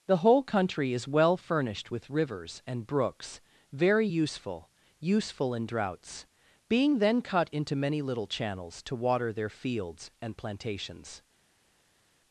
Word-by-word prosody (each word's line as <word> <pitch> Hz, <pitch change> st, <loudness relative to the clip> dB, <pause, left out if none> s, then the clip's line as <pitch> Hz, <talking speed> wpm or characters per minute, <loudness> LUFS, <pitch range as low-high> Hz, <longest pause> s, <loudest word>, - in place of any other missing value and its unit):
The 190 Hz, -1 st, +6 dB
whole 230 Hz, +8 st, +8 dB
country 185 Hz, -, +1 dB
is 125 Hz, 0 st, -3 dB
well 160 Hz, +5 st, +5 dB
furnished 140 Hz, -, -3 dB
with 120 Hz, +1 st, -8 dB
rivers 100 Hz, -, -3 dB
and 120 Hz, -3 st, -6 dB
brooks, 140 Hz, +3 st, -2 dB, 0.3 s
very 205 Hz, +9 st, +4 dB
useful 160 Hz, -8 st, -3 dB, 0.3 s
useful 165 Hz, -, 0 dB
in 115 Hz, -1 st, -4 dB
droughts, 105 Hz, -7 st, -5 dB, 0.4 s
being 265 Hz, +5 st, +4 dB
then 215 Hz, +4 st, +4 dB
cut 175 Hz, -7 st, +1 dB
into 150 Hz, 0 st, -2 dB
many 140 Hz, +2 st, 0 dB
little 125 Hz, -7 st, -4 dB
channels 95 Hz, -6 st, -5 dB
to 135 Hz, -, -7 dB
water 125 Hz, -1 st, 0 dB
their 105 Hz, -1 st, -4 dB
fields 105 Hz, -, -6 dB
and 110 Hz, -4 st, -9 dB
plantations. 105 Hz, 0 st, -9 dB
135 Hz, 135 wpm, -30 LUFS, 115-175 Hz, 0.4 s, whole